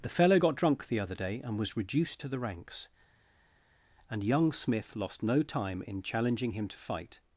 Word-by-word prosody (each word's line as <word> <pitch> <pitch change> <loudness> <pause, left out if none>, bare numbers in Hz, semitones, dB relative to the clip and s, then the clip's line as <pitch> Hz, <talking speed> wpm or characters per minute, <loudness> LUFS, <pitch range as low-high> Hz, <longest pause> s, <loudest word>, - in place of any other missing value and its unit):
The - - -6
fellow 180 +2 +7
got 170 -5 +4
drunk 155 -4 +2
the 115 -3 +1
other 95 -2 -4
day 95 +7 -4
and 110 -4 -4
was 110 -1 -2
reduced 135 - -1
to 140 - -7
the 135 -1 -3
ranks, 100 -8 -7 1.2
and 105 -2 -4
young 145 +9 +4
Smith 115 -5 -2
lost 95 -3 -6
no 120 +7 +4
time 95 -11 -4
in 100 -4 -7
challenging 120 +3 0
him 105 -1 -4
to - - -12
fight. - - -8
115 Hz, 195 wpm, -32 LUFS, 100-140 Hz, 1.2 s, fellow